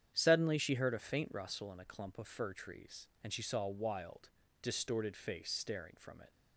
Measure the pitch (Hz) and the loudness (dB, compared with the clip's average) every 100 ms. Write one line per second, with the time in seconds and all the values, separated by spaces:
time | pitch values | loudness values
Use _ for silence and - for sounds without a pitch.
0 | _ - - 165 165 151 - 127 131 113 | _ 4 8 10 8 4 4 4 4 2
1 | - 139 156 104 92 - 101 92 90 - | -2 -2 -2 -6 -6 -6 -8 -10 -12 -8
2 | 98 - 90 - 107 95 - 92 - - | -8 -8 -10 -4 -4 -4 -12 -12 -14 -16
3 | - _ 107 117 110 120 101 101 110 98 | -16 _ -6 -4 -2 0 0 0 0 0
4 | 85 - - _ _ _ 123 110 - 113 | -4 -12 -18 _ _ _ -4 -2 0 0
5 | 107 101 - 87 - - - 101 82 - | 0 -4 -6 -4 -4 -4 -2 -4 -6 -14
6 | - 82 - _ _ | -16 -14 -18 _ _